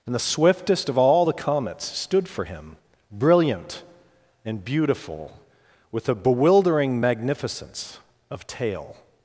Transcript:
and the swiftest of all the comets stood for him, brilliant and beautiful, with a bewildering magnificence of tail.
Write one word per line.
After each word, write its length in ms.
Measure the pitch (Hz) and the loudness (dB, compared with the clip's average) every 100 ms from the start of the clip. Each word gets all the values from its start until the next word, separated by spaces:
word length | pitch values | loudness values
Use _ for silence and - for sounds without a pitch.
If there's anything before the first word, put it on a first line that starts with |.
and 100 | - | -4
the 40 | 120 | -4
swiftest 680 | - - 165 180 - 185 - | -2 4 4 4 0 0 0
of 80 | 127 | 4
all 280 | 131 165 | 6 6
the 100 | 165 | 2
comets 520 | - - 147 107 85 - | 0 -2 -2 -4 -8 -10
stood 420 | - - 190 180 | -10 -2 -2 -2
for 160 | - | -8
him, 340 | 82 82 78 80 _ _ _ | -8 -10 -16 -20 _ _ _
brilliant 720 | 101 143 175 156 95 80 - - - _ _ _ _ | 0 4 6 4 -2 -8 -16 -18 -20 _ _ _ _
and 200 | 110 110 | -8 -8
beautiful, 760 | 92 147 151 131 - 78 73 - _ _ _ _ _ | -4 0 0 -2 -6 -12 -12 -18 _ _ _ _ _
with 160 | 113 - | -6 -4
a 60 | |
bewildering 880 | 113 127 123 151 196 180 151 135 123 | 0 2 4 6 6 4 0 0 0
magnificence 1000 | 123 113 123 147 113 - - - - - _ _ _ | 0 0 -4 -4 -6 -8 -14 -14 -16 -18 _ _ _
of 160 | 92 - | -16 -14
tail. 500 | - 120 90 73 - _ _ | -6 -6 -6 -10 -20 _ _